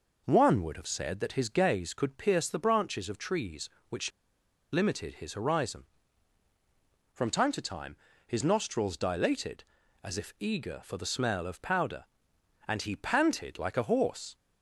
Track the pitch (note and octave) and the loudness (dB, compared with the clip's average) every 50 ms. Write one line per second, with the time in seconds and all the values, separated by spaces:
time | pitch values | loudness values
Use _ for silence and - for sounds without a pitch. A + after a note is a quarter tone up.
0 | _ _ _ _ _ - C#3+ A3 C#4 C#4 D#3+ G#2 E2+ D#2 D2 - - - - - | _ _ _ _ _ 4 6 8 8 8 6 4 2 -2 -6 -8 -6 -6 -4 -2
1 | C#2 D2 F#2 G2+ A#2 - - C3+ B2+ A2 _ F3 F#3 F3+ A#2 F#2+ E2+ - - - | -2 -2 -2 -2 -4 -2 0 -2 -2 0 _ 4 4 4 4 2 -2 -6 -2 -2
2 | C#3 C#3 - - - G#3 F#3+ E3+ - - - E3 - A3+ A3+ G#3+ F#3+ D#3+ - A2+ | -2 -2 -2 0 2 4 4 4 2 0 -4 0 2 4 4 4 2 0 -4 -6
3 | F#2 G#2+ G2+ - - - F#3 F3 A#2+ F2 D2+ D2 - - _ _ _ _ - - | -6 -6 -8 -8 -4 -2 -2 -2 -2 -4 -6 -10 -12 -12 _ _ _ _ -8 -6
4 | - - _ _ _ _ _ _ _ _ _ _ _ _ - D#3+ G3+ G3+ - - | -6 -8 _ _ _ _ _ _ _ _ _ _ _ _ 0 0 2 2 0 -2
5 | - D2 - - - D#2+ - G2+ G#2+ C#3 E3 E3 C3 - - D2 C#2 _ _ _ | -8 -10 -10 -10 -12 -8 -6 -4 0 0 0 0 0 -2 -6 -12 -16 _ _ _
6 | _ _ _ _ _ _ _ _ _ _ _ _ _ _ _ _ _ _ _ _ | _ _ _ _ _ _ _ _ _ _ _ _ _ _ _ _ _ _ _ _
7 | _ _ _ - B2+ A2+ - F#3 A#3+ C#4+ C#4 - - - F#2+ D#2 C#2 C#2 D2 _ | _ _ _ -4 -2 0 2 2 2 2 0 -4 -6 -6 -8 -8 -8 -10 -12 _
8 | _ _ _ _ _ _ - A2 B2+ D#3+ G3+ A3 - - - A#2+ G#2+ G2 E2+ - | _ _ _ _ _ _ -4 0 2 2 2 2 0 -2 0 0 0 0 0 -2
9 | - F#2 F2 E2+ A#2+ A#3 C#4+ - - D#2+ - - - _ _ _ _ _ _ _ | -2 -2 0 2 0 0 0 -2 -4 -10 -10 -12 -18 _ _ _ _ _ _ _
10 | - G2 F#2 G#2 F#2+ - - _ G3+ G#3+ A3 F3 - F#2 D2 C2 - - - F#2+ | -10 -6 -6 -6 -6 -8 -12 _ -4 -4 -4 -4 -4 -8 -10 -10 -10 -10 -8 -6
11 | - - - - B2+ A#2 G#2 F2+ E2+ F2+ F#2+ - - - F#3 F#3 D#3+ A2+ - B1+ | -4 -4 -2 0 2 2 2 0 -2 -6 -8 -8 -2 0 0 0 2 0 -4 -10
12 | - _ _ _ _ _ _ _ _ _ _ _ - - A2 A2 - G#2+ G2 - | -12 _ _ _ _ _ _ _ _ _ _ _ -6 -4 -4 -2 -2 -4 -6 -6
13 | - - - C4+ D#4 E4 - - - C2+ - - D#2+ F#2 - B2 A2+ C#3+ A3 C4 | -2 2 2 4 4 4 2 0 -6 -10 -8 -4 -4 -2 0 0 2 2 2 2
14 | A#3+ - - - - - - _ _ _ _ _ | 2 0 0 -6 -14 -14 -16 _ _ _ _ _